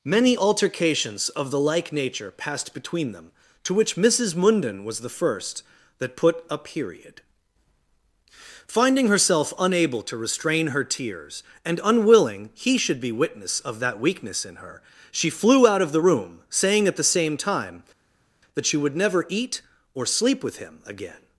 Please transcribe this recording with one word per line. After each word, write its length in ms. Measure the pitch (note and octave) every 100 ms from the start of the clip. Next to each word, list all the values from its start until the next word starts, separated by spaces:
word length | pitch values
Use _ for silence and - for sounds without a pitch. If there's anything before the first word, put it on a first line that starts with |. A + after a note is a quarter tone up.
Many 320 | C#3 G#3 B3+
altercations 920 | A#3 G3 G3+ G3+ - E3+ D3 A#2 G#2 -
of 220 | - C3+
the 80 | C#3
like 340 | D3 E3 E3+
nature 400 | D3+ C3 - G2+
passed 400 | - - C#3+ -
between 400 | C#3+ - F3 C3+
them; 200 | F#2 E2 _ _ _
to 100 | -
which 240 | F#3+ G#3+ -
Missus 360 | A3+ - A3+
Munden 520 | E3 G3 A3 C3 G2 G#2+
was 160 | G#2+
the 100 | A#2
first 500 | - E3+ G2+ - - _ _ _ _
that 180 | B2+ -
put 260 | E3 E3 -
a 80 | D3
period: 640 | - D#3+ G#2+ F2 - - _ _ _ _ _ _ _ _ _ _ _ - - - -
finding 420 | A3 C4 C4 A#3+
herself 440 | G3+ - E3 - -
unable 420 | F#3 F3+ D#3+ A#2
to 120 | - A#2
restrain 520 | A2+ - D#3+ D#3+ D#3+
her 180 | C3+ C3
tears, 580 | - B2 F2 D2 - - - E3
and 160 | E3+
unwilling 640 | G3 A#3 G#3+ A3+ C3+ G2+ G#2+
he 240 | - B3 B3+
should 240 | - C#3
be 100 | B2
witness 480 | A2 D#3 G#2+ F#2 -
of 200 | B2+ A2
that 200 | B2 G#2
weakness 460 | C#3+ - B2 - G2
in 180 | F2+
her, 180 | - F#2 _ - -
she 180 | - D#3+
flew 380 | - G#3 C4+ A#3
out 140 | G3
of 100 | E3+
the 80 | D#3
room, 440 | F3+ C3+ F2+ E2+ _
saying 360 | - F#3+ G#3 G3
at 80 |
the 80 | D#3+
same 320 | D3 F3+ D#3+
time, 460 | D3 G3+ F3 F#2+ F2 - _ _ _ _ _ _
that 120 | - -
she 100 | D3+
would 180 | D3
never 320 | D3 G3+ F3+ -
eat, 340 | G3 B3 - _ _ _
or 100 | C3
sleep 380 | A#2+ - A#3+ C4+
with 140 | B2 -
him 240 | E2+ -
again. 320 | - G#2 F2 - _